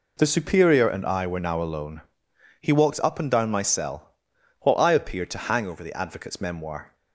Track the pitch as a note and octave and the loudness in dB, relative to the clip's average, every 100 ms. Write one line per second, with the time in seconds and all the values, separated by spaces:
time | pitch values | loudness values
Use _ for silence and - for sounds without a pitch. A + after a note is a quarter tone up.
0 | _ - D3+ F3 D3 F#3+ F3+ C#3 A2+ G2 | _ 0 2 2 2 4 6 6 4 0
1 | - F#2+ F#2 F2+ F2 E2 E2 D#2 D2+ D#2 | -2 -2 -2 -4 -2 -2 -4 -6 -8 -12
2 | - _ _ _ _ _ - D3 D3+ C#3 | -18 _ _ _ _ _ 0 2 2 2
3 | D#3+ - C#3+ A#2+ A2+ G#2 G2 - D2+ D2 | -4 -2 0 2 2 -2 -2 -2 -4 -8
4 | _ _ _ _ _ _ C#3+ - E3 D#3 | _ _ _ _ _ _ 0 4 4 2
5 | - F#2 F2+ - - A#2 G2 E2 E2 - | 0 -6 -6 -6 -2 -2 -4 -10 -12 -8
6 | F2+ F2+ - - F2+ E2+ D#2 D2+ - _ | -8 -8 -14 -8 -8 -6 -10 -12 -14 _
7 | _ | _